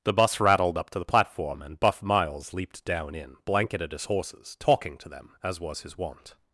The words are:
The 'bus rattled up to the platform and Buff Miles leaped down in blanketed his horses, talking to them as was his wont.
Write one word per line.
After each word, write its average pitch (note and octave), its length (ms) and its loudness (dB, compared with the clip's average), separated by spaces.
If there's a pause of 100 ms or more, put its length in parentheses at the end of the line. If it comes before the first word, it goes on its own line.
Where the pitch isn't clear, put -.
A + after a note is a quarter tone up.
The G#2+ 100 0
'bus A2 260 4
rattled F#2 400 4
up D#2+ 120 -6
to - 80 -6
the F2 60 -6
platform D#2 560 0
and D2 180 -14
Buff - 220 4
Miles E2+ 520 0
leaped F#2 320 -8
down D#2+ 300 -4
in C2+ 300 -12
blanketed G2+ 480 0
his - 140 -10
horses, - 520 -6
talking F2+ 400 2
to - 120 -20
them C2+ 340 -18
as F2+ 160 -6
was D#2 220 -8
his - 160 -16
wont. - 380 -10 (180)